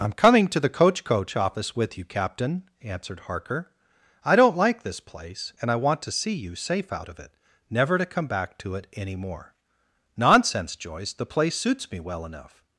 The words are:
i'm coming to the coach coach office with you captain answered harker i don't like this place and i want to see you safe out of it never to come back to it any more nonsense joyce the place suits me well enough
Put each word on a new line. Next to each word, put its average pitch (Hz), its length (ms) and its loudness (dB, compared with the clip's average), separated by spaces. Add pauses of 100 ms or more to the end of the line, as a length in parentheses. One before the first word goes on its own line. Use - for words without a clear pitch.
i'm 104 120 -4
coming 220 340 6
to 170 120 -2
the 135 100 2
coach 185 340 4
coach 101 340 0
office 101 380 -2
with 113 200 -2
you 92 100 -12
captain 127 640 -4 (140)
answered 92 460 -12
harker 120 440 -6 (540)
i 156 100 4
don't 226 220 6
like 226 240 0
this - 180 -10
place - 640 -14
and 120 80 -2
i 117 60 2
want 143 280 0
to - 80 -10
see - 200 -4
you 95 240 -8
safe 190 380 -6
out 87 160 -10
of 82 100 -18
it 65 140 -20 (360)
never 139 280 2
to 180 80 0
come 165 220 -4
back 95 320 -4
to 95 160 -6
it 98 180 -10
any 95 240 -8
more 90 380 -10 (600)
nonsense 127 640 4
joyce 87 340 -10
the - 140 -6
place 160 320 -2
suits - 340 -4
me 92 80 -8
well 82 240 -8
enough 78 400 -16 (140)